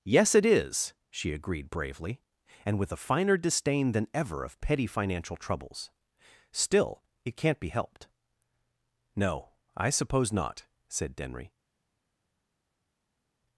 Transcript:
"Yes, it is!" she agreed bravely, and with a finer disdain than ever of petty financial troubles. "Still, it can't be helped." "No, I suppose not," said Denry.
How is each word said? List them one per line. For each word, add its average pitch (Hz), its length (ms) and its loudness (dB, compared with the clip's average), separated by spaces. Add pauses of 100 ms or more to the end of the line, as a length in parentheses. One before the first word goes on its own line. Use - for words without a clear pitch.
"Yes, 156 300 6
it 208 120 8
is!" 120 480 2 (180)
she - 200 -4
agreed 76 380 -6
bravely, 80 520 -6 (440)
and 104 140 0
with 98 140 -2
a - 120 -10
finer 190 300 2
disdain 143 560 0
than 107 220 0
ever 85 320 -4
of - 160 -14
petty 135 260 0
financial 95 480 -2
troubles. - 560 -8 (640)
"Still, - 500 2 (220)
it 120 120 -6
can't 156 220 2
be 87 100 -6
helped." - 380 -4 (1080)
"No, 92 340 -2 (260)
I 110 140 -2
suppose 131 420 0
not," 78 360 -4 (200)
said 65 300 -6
Denry. 64 340 -10 (2000)